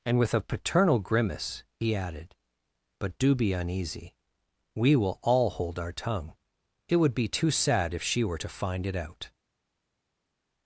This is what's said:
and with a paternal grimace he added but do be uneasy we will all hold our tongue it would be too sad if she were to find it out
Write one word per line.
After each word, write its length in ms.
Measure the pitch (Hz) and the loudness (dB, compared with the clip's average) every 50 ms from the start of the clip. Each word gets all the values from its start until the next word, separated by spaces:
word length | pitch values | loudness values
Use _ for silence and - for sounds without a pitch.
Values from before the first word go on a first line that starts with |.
| _ | _
and 120 | 123 123 | 2 2
with 160 | 123 123 - - | 2 2 2 2
a 80 | 113 | -2
paternal 580 | - - - 107 _ - - 170 196 185 135 110 | 0 -2 -6 -6 _ 0 2 4 4 4 4 2
grimace 640 | 92 - 110 117 117 95 76 - - - - - - _ _ _ | 2 0 2 2 2 0 -2 -4 -8 -10 -10 -12 -16 _ _ _
he 160 | 117 113 110 | -2 -2 -2
added 400 | 98 92 87 80 78 82 - - _ _ _ _ _ _ _ _ _ _ _ _ _ | -2 -4 -6 -8 -10 -12 -16 -20 _ _ _ _ _ _ _ _ _ _ _ _ _
but 180 | 98 98 - _ | -6 -6 -2 _
do 160 | 131 139 139 | 2 2 4
be 180 | 123 117 101 92 | 4 2 0 0
uneasy 640 | 90 87 85 90 95 90 78 - 87 - - _ _ _ _ _ _ _ _ _ _ _ _ _ | 0 -2 -2 -2 -2 -4 -4 -8 -10 -12 -16 _ _ _ _ _ _ _ _ _ _ _ _ _
we 200 | 104 113 139 151 | 2 4 4 4
will 240 | 127 101 95 92 _ | 4 4 0 -2 _
all 280 | - 113 123 127 123 101 | 0 2 4 4 2 0
hold 280 | - - 90 85 85 | 0 -2 -6 -4 -4
our 140 | 85 85 87 87 | -6 -6 -6 -8
tongue 400 | - - 117 113 90 76 78 - _ _ _ _ _ _ _ _ _ _ | -6 -4 -4 -4 -4 -4 -8 -14 _ _ _ _ _ _ _ _ _ _
it 100 | - 175 | 0 2
would 160 | 170 160 143 113 | 4 4 4 2
be 140 | 131 117 | 0 -2
too 240 | 104 - - 160 165 | -2 -2 0 0 0
sad 420 | - - - 147 123 101 87 82 85 | 0 0 2 2 2 2 2 0 -2
if 100 | 85 - | -4 -4
she 200 | - - 120 117 | -2 0 0 0
were 160 | 95 85 | 0 -2
to 100 | 80 - | -4 -6
find 380 | - - - 101 95 90 92 92 | -10 -6 -4 -4 -2 -2 -2 -4
it 100 | 98 92 | -4 -4
out 340 | 90 80 80 - _ - - _ _ _ _ _ _ _ _ _ _ _ _ _ _ _ _ _ _ _ _ _ _ _ _ _ _ _ | -4 -6 -8 -12 _ -18 -18 _ _ _ _ _ _ _ _ _ _ _ _ _ _ _ _ _ _ _ _ _ _ _ _ _ _ _